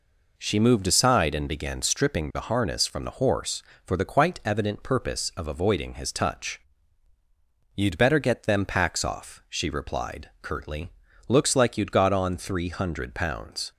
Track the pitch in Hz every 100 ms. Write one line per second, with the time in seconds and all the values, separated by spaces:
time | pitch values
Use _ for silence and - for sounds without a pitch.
0 | _ _ _ _ - 104 117 117 92 87
1 | 127 120 78 76 71 76 73 64 - -
2 | 143 87 78 - - 117 98 58 - -
3 | 64 - 131 64 - - - - - 117
4 | 95 - 165 - 110 104 104 104 - 127
5 | - 60 - - 78 73 98 90 64 64
6 | - - 87 - - - _ _ _ _
7 | _ _ _ _ _ _ _ - 101 -
8 | 123 156 131 113 - 101 98 95 85 -
9 | - 92 - - _ - 82 71 - 65
10 | 60 71 71 _ - 73 - 76 - -
11 | _ - - 127 - 143 120 - 95 107
12 | 95 98 92 87 - 92 87 - 95 76
13 | 62 - 85 57 53 - -